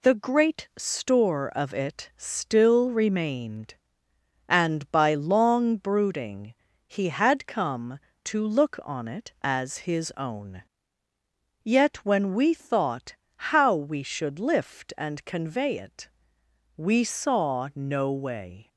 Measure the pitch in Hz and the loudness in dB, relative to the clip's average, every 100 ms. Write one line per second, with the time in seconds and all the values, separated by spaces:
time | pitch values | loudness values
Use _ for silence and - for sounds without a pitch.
0 | 254 220 - 285 311 - - - - - | 4 2 2 2 2 0 -14 -12 -8 -6
1 | - 254 208 147 135 - 143 123 139 - | 2 4 4 2 -2 -4 -4 -2 -4 -8
2 | - _ - - - 220 226 240 247 226 | -20 _ -10 -10 2 6 6 6 2 2
3 | 220 185 160 131 113 110 110 - _ _ | 2 2 -2 -4 -8 -10 -14 -20 _ _
4 | _ _ _ _ - 175 165 156 139 160 | _ _ _ _ 2 4 4 0 0 4
5 | 151 151 151 208 233 240 240 220 196 202 | 4 2 2 4 4 4 2 0 0 0
6 | 202 160 113 98 104 - _ _ _ - | 0 -4 -8 -10 -14 -18 _ _ _ -4
7 | 185 131 226 285 - - 165 127 117 135 | -4 2 2 2 -2 -4 -2 -4 -8 -12
8 | _ _ - 214 214 220 294 - - 135 | _ _ -6 -4 0 2 2 -2 -8 -8
9 | 113 156 - _ 139 131 131 - - 165 | -6 -10 -14 _ -2 -2 -4 -8 -4 -4
10 | 160 - 135 107 101 92 _ _ _ _ | -4 -8 -8 -8 -12 -16 _ _ _ _
11 | _ _ _ _ _ _ 220 254 285 - | _ _ _ _ _ _ 2 4 4 0
12 | 202 196 196 190 302 330 - 226 143 120 | 0 2 2 2 0 0 0 0 0 -2
13 | - - _ _ - 311 269 170 143 147 | -10 -20 _ _ 0 4 4 2 -2 -8
14 | 135 - 151 143 247 285 - - - - | -6 -6 -6 -4 0 0 -2 -16 -18 -8
15 | 151 147 - 175 160 196 277 - 95 - | -8 -8 -8 -6 -4 -2 -4 -4 -10 -18
16 | - _ _ _ _ _ _ - 165 233 | -20 _ _ _ _ _ _ -6 0 2
17 | 226 - 294 240 151 127 135 139 139 139 | 0 -4 0 0 0 -2 -4 -6 -4 -2
18 | 139 139 135 113 90 92 - | -2 -2 -6 -8 -10 -16 -20